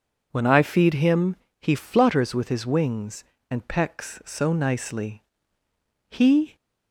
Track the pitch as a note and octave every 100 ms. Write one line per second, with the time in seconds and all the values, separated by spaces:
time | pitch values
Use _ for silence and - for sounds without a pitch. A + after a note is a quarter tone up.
0 | _ _ _ B2 A#2+ C#3 D3 F3+ E3+ D3
1 | E3 E3+ F3+ F#3 _ _ - C#3+ - A3+
2 | B3 D3 B2 B2 A#2+ A#2+ A#2+ D3+ D3 A2+
3 | G#2 - _ _ _ A#2+ - - D#3+ -
4 | - - - - D3+ E3 C3+ B2 - A2+
5 | G#2+ G#2 _ _ _ _ _ _ _ _
6 | _ - B3+ C#4+ D#4 _ _ _ _